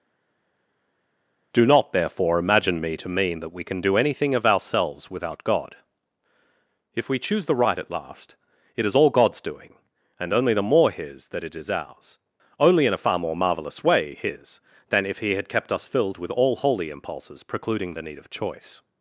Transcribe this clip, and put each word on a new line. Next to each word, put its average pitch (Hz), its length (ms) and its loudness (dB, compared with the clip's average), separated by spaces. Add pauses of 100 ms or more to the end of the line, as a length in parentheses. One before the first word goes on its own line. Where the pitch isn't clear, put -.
(1500)
Do 117 140 6
not, 139 260 6
therefore, 85 460 0
imagine 92 420 2
me 82 160 -4
to 92 140 -10
mean 90 300 -2
that 82 120 -10
we 87 100 -12
can 92 200 -6
do 98 160 2
anything 139 360 0
of 117 120 0
ourselves 92 640 0
without 85 340 -8
God. 98 320 -2 (1160)
If - 160 -6
we 131 80 -2
choose 202 260 -4
the 147 120 0
right 110 220 0
at - 120 -10
last, - 460 -10 (380)
it 113 120 -2
is 104 100 0
all 147 140 8
God's 117 320 4
doing, - 320 -12 (440)
and 90 140 -4
only 120 220 2
the 104 80 2
more 131 280 4
his 71 380 -12
that 85 160 -8
it 80 100 -10
is 80 160 -10
ours, - 480 -8 (400)
only 160 280 6
in 104 80 4
a - 100 -6
far 95 140 2
more 82 180 -2
marvellous 85 480 -2
way 95 300 2
his - 460 -10 (280)
than 101 160 2
if 95 140 -6
he 104 140 -2
had 98 180 -4
kept - 240 -2
us - 120 -6
filled 101 300 -2
with 87 140 -8
all 127 260 2
holy 104 320 -2
impulses 71 560 -12
precluding 104 480 -4
the 80 100 -10
need 76 160 -12
of 71 120 -20
choice. - 520 -10 (180)